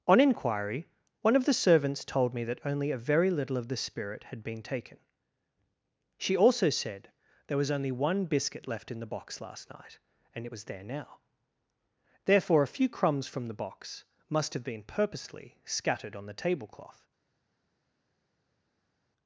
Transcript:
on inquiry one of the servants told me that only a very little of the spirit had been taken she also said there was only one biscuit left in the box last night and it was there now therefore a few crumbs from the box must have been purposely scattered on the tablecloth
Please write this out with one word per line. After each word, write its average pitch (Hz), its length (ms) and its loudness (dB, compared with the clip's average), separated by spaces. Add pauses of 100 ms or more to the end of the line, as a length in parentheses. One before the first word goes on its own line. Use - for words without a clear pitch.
on 185 120 10
inquiry 120 680 2 (340)
one 226 140 6
of 254 80 4
the 277 100 4
servants 143 520 4
told 127 280 0
me 120 120 -4
that 120 200 -6
only 143 240 0
a 135 80 -2
very 147 320 2
little 139 280 0
of 117 100 -4
the 127 80 -2
spirit - 480 -8
had 113 180 -12
been 113 200 -8
taken - 360 -8 (1200)
she 185 200 0
also 202 320 6
said 104 420 -6 (360)
there 143 100 -2
was 143 140 0
only 139 200 -2
one 165 340 0
biscuit - 400 -2
left 117 240 -8
in 117 100 -8
the 113 60 -6
box - 360 -10
last - 280 -14
night - 300 -20 (340)
and 120 120 -8
it 120 100 -10
was 110 140 -14
there 98 180 -10
now 131 360 -10 (1040)
therefore 180 360 6
a 139 60 2
few 262 220 0
crumbs 143 360 0
from 127 200 -6
the 113 80 -8
box - 500 -12 (240)
must 151 240 -2
have 123 120 -6
been 110 200 -8
purposely - 800 -6
scattered 110 500 -4
on 101 120 -10
the 104 80 -10
tablecloth 131 720 -6 (2250)